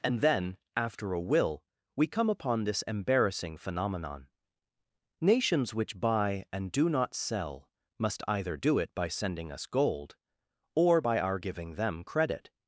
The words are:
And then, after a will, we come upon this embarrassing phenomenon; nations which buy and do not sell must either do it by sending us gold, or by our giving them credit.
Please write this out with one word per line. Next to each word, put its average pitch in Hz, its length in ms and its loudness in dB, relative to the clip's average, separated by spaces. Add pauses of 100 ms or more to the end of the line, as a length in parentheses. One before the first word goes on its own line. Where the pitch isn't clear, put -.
And 123 180 0
then, 95 360 2 (180)
after 113 380 -2
a 87 80 0
will, 92 420 0 (320)
we 151 120 4
come 220 220 0
upon 120 340 0
this 104 200 0
embarrassing 101 720 0
phenomenon; 87 680 -4 (920)
nations 175 540 4
which 107 260 -2
buy 104 520 0
and 95 200 -4
do 151 180 2
not 131 240 0
sell 80 560 -6 (300)
must - 280 -2
either 90 300 -2
do 131 220 2
it 87 160 -2
by 90 140 0
sending 82 440 -4
us 69 140 -10
gold, 87 500 -2 (580)
or 170 280 6
by 117 200 2
our 95 200 0
giving 87 380 -6
them 87 280 -2
credit. 151 480 -2 (180)